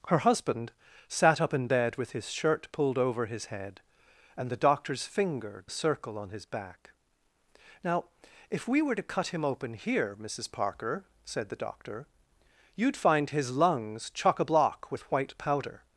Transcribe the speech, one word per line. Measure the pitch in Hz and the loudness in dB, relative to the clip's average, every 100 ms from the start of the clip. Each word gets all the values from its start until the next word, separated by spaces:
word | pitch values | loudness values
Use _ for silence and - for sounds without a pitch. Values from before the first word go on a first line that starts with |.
| - | 2
Her | 160 | 4
husband | 233 240 - 113 117 _ - - _ | 6 4 0 -4 -6 _ -20 -20 _
sat | - 165 156 | 4 4 6
up | 165 | 2
in | 143 123 | 0 2
bed | 127 120 | 2 2
with | 123 120 | -2 -4
his | 120 - | -6 -6
shirt | - 156 156 - | -2 0 0 -4
pulled | - 143 127 | -2 0 2
over | 127 117 | 0 0
his | 110 113 | -4 -6
head, | - 104 98 92 _ _ _ _ _ - | -8 -8 -10 -12 _ _ _ _ _ -8
and | 127 | -6
the | 120 | 2
doctor's | 143 143 - 131 | 4 4 -2 -6
finger | - - 196 135 104 101 | -4 -2 -2 -2 -8 -14
a | - | -12
circle | - 160 143 - 104 | -2 -2 -2 -6 -10
on | 101 | -10
his | 104 | -12
back. | - 117 95 - - _ _ _ _ _ _ _ - - | -8 -8 -8 -16 -20 _ _ _ _ _ _ _ -20 -8
"Now, | 180 170 - _ - - - | -2 -2 -4 _ -20 -20 -6
if | 175 - | -6 0
we | 277 | 2
were | 302 | 2
to | 208 | -2
cut | - - 175 | -2 -4 -2
him | 170 | -2
open | 147 127 123 | -2 -2 -6
here, | 113 220 247 107 101 | -6 -2 0 0 -4
Missus | 107 - 113 | -10 -8 -8
Parker," | - 101 - 113 175 _ _ | -2 -2 -2 -4 -4 _ _
said | - - 107 | -8 -6 -6
the | 113 | -6
doctor, | 110 - - 107 143 _ _ _ _ _ _ | -6 -8 -12 -12 -14 _ _ _ _ _ _
"you'd | - 254 - | -2 -2 4
find | 175 156 143 | 4 6 2
his | 147 127 | -2 -2
lungs | 131 175 139 107 110 - | 4 4 4 -4 -10 -10
chock | - 190 - | 2 2 2
a | |
block | 151 156 123 - - | 4 4 4 0 -8
with | - - | -8 -2
white | 143 135 - | -2 -2 -6
powder. | 151 143 123 - _ | -2 -2 -2 -12 _